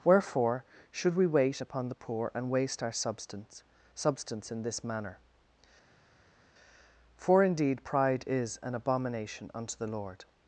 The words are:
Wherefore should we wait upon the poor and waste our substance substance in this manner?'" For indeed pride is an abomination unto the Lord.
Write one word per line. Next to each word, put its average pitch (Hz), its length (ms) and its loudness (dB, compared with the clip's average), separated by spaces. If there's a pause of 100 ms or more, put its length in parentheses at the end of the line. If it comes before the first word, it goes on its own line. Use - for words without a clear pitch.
Wherefore 131 600 4 (240)
should - 260 0
we 185 120 4
wait 143 340 2
upon 127 280 -6
the 120 60 -6
poor 113 400 -6
and 127 160 -4
waste 131 320 0
our 117 100 -4
substance - 720 -8 (300)
substance - 560 -2
in 113 120 -6
this 113 200 -6
manner?'" 110 380 -8 (2000)
For 185 260 6
indeed 151 440 2
pride 135 420 0
is 123 380 -2
an 123 100 -6
abomination 120 800 -4
unto 117 240 -10
the 113 80 -4
Lord. 104 400 -8 (220)